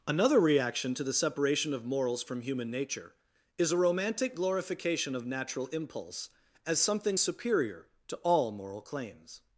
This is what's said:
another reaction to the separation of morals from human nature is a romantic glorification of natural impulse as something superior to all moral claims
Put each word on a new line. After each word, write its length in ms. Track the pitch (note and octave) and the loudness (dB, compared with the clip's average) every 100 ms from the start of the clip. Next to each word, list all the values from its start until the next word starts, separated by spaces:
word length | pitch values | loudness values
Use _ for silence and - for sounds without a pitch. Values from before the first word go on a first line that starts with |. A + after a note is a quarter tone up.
| - | -2
another 320 | D3+ B3 C#4+ | 2 6 6
reaction 560 | D#3+ C#3+ B2 - C3 | 6 6 4 -2 -4
to 80 | B2+ | -4
the 100 | C3+ | -2
separation 640 | C3 D#3 D3 C#3 C#3+ D#3 | 0 0 2 2 2 0
of 100 | C3+ | -4
morals 380 | A#2 C3+ B2+ B2 | -2 -2 0 -2
from 180 | - B2 | -4 -6
human 300 | A#2+ C3 A#2 | -4 -4 -4
nature 420 | B2 C#3 - - _ _ _ _ - | -4 -4 -6 -10 _ _ _ _ -2
is 120 | E3 | 2
a 60 | F3 | 4
romantic 560 | F3+ F3+ G3+ A3 C4 | 4 2 -2 -2 -2
glorification 800 | E3 F#3 F#3+ F3 E3+ E3+ D#3+ C#3+ | 0 -2 -2 -4 -4 -2 -2 -2
of 140 | C3 A#2+ | -4 -4
natural 400 | C3 C3 C3 C3 | -4 -4 -6 -4
impulse 640 | D#3+ D#3 - F2 - - _ _ _ | -6 -6 -8 -10 -12 -14 _ _ _
as 160 | - E3 | -2 2
something 380 | - G#3 G#3 F#3+ | 2 2 0 0
superior 720 | - - A#3+ G#3 A#2 F2 - _ - | 0 -2 2 2 2 -4 -18 _ -10
to 80 | - | -4
all 360 | E3+ E3+ A#2 | 2 4 2
moral 280 | G2+ G2 G#2 | -4 -8 -10
claims 600 | - C#3+ A2+ D#2+ D#2+ - _ | -8 -8 -8 -12 -20 -20 _